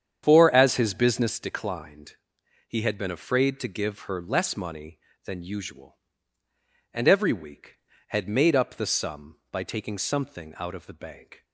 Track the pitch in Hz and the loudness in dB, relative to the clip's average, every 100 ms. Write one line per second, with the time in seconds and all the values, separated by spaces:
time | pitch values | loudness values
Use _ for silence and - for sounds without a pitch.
0 | _ _ - 160 165 131 131 - 113 92 | _ _ 6 8 10 8 6 4 0 2
1 | 123 120 117 - 98 - 104 87 76 73 | 0 2 -2 -2 -8 -6 -6 -6 -10 -18
2 | 73 _ _ _ _ _ _ 113 110 101 | -20 _ _ _ _ _ _ -2 -2 -2
3 | 98 87 - 127 135 135 110 92 104 104 | -6 -6 -2 2 2 0 -8 -4 -6 -6
4 | - 92 87 139 - 113 87 78 78 - | -8 -8 -2 -4 -2 -6 -8 -8 -14 -18
5 | _ _ - 92 87 104 92 67 67 _ | _ _ -10 -10 -6 -8 -8 -14 -20 _
6 | _ _ _ _ _ _ _ _ _ 117 | _ _ _ _ _ _ _ _ _ 2
7 | 127 190 196 101 78 71 - _ _ _ | 4 4 4 -2 -6 -16 -20 _ _ _
8 | _ 107 95 113 165 139 120 - 107 - | _ -4 0 2 4 4 0 -4 -4 -2
9 | 87 76 73 - _ 95 92 113 - 101 | -4 -10 -16 -20 _ -8 -6 -8 -6 -8
10 | - 143 131 - 78 - 90 90 - 82 | -4 -4 -4 -10 -14 -10 -8 -8 -14 -14
11 | 82 - - - _ | -14 -14 -20 -20 _